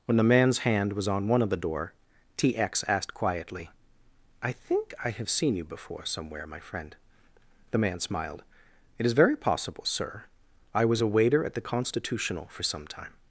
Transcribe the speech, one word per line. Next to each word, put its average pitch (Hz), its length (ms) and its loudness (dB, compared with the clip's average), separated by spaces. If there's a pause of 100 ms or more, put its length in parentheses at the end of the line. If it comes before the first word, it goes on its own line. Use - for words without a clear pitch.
When 117 120 4
the 113 60 6
man's 123 360 6
hand 101 340 2
was 98 140 -2
on 101 200 0
one 123 140 4
of 107 80 2
the 92 80 0
door, 80 360 -4 (440)
T. 131 200 2
X. 104 300 -2
asked 98 260 -2
quietly, 87 560 -4 (720)
"I 123 100 -4
think 392 420 -4 (100)
I 120 80 -4
have 107 180 -8
seen 139 260 0
you 85 80 -4
before 80 420 -12
somewhere, 76 420 -8
my 78 120 -12
friend." 78 360 -10 (760)
The 120 60 0
man 95 220 0
smiled. 80 440 -6 (540)
"It 117 80 -2
is 120 80 4
very 190 240 6
possible, - 480 -2
sir. - 400 -6 (480)
I 113 120 4
was 113 160 2
a 113 60 4
waiter 113 380 4
at - 80 -6
the - 80 -4
Constitutional 101 880 -4
for - 160 -10
some 76 240 -6
time." - 260 -14 (160)